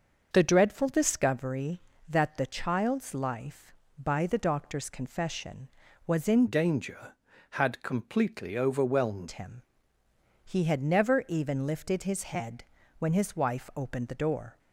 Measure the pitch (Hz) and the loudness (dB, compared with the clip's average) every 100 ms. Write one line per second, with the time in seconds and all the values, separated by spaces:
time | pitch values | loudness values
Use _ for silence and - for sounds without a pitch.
0 | _ _ _ 185 156 180 208 - 269 302 | _ _ _ 2 6 6 6 2 0 2
1 | 294 - 135 127 131 131 143 175 - _ | 0 2 0 0 -4 -4 -6 -8 -12 _
2 | - 156 151 - - - - 180 220 269 | 0 2 2 0 -4 -2 -2 0 0 -2
3 | - 135 131 117 135 - - - _ - | -4 -4 -4 -4 -10 -14 -20 -20 _ -8
4 | 143 143 175 233 175 147 - 147 - - | -2 0 0 2 2 0 -4 -8 -8 -8
5 | - - 165 - - - 131 - - _ | -8 -4 -4 -6 -10 -14 -18 -20 -20 _
6 | - 165 208 226 240 151 170 143 - - | -2 0 4 4 4 4 2 2 -2 -14
7 | - _ _ - _ - 135 123 - 123 | -20 _ _ -20 _ 0 0 0 -4 -4
8 | - 220 220 - 90 107 135 131 131 135 | 0 0 0 -2 -6 0 0 2 2 2
9 | 117 98 87 - 95 120 _ _ _ _ | 2 -2 -10 -12 -14 -14 _ _ _ _
10 | _ _ _ _ - 190 165 143 143 180 | _ _ _ _ -4 0 2 0 4 4
11 | 214 269 - 165 147 135 139 156 - 185 | 4 2 2 -2 0 -2 -2 -4 -2 -2
12 | 190 190 - 147 117 117 - _ _ - | -2 -4 -4 -6 -8 -12 -18 _ _ -4
13 | 160 180 202 160 131 123 - - 135 131 | 2 2 0 0 0 0 -8 -8 -6 -6
14 | 123 127 151 127 113 _ _ | -6 -2 0 -2 -6 _ _